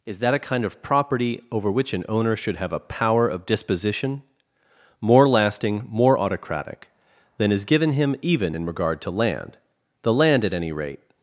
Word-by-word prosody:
Is 105 -4 -10
that 125 +1 +2
a 145 - +2
kind 125 -5 -3
of 100 - -8
property 130 -4 0
over 105 -3 -1
which 135 +5 -1
an 90 -1 -4
owner 110 +1 +1
should - - -4
have - - -6
a - - -2
power 115 +1 +1
of 90 -3 -6
disposition 110 +7 -2 0.8
more 125 +6 +8
lasting, 105 -2 +1
more 120 +4 +4
autocratic, - - -5 0.5
than 105 -1 +2
is 100 0 -1
given 155 +2 +3
him 140 -1 +1
even 155 - 0
in 85 +1 -6
regard 85 - -3
to - - -7
land? - - -2 0.5
The 115 - +2
land, 140 -3 +4
at 95 -2 -1
any 85 -2 -4
rate 75 -3 -7
115 Hz, 180 wpm, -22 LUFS, 100-135 Hz, 0.8 s, more